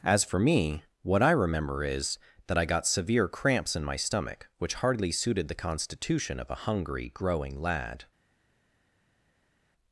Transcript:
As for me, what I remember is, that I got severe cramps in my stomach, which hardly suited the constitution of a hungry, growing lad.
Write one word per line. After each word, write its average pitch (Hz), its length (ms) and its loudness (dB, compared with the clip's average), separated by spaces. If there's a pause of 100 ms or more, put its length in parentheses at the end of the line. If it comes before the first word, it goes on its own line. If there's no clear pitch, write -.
As 98 200 4
for - 160 0
me, 98 440 2 (200)
what 98 200 4
I 151 80 6
remember 80 520 0
is, 69 340 -2 (300)
that 87 100 0
I 85 80 4
got 82 200 0
severe 104 420 2
cramps 123 480 0
in 82 80 -2
my 71 120 -2
stomach, - 640 -4
which - 180 -4
hardly 110 360 2
suited 95 360 0
the 82 80 -4
constitution 80 840 -4
of 60 100 -8
a - 160 -6
hungry, 71 480 -2
growing 73 480 -2
lad. 67 440 -4 (1900)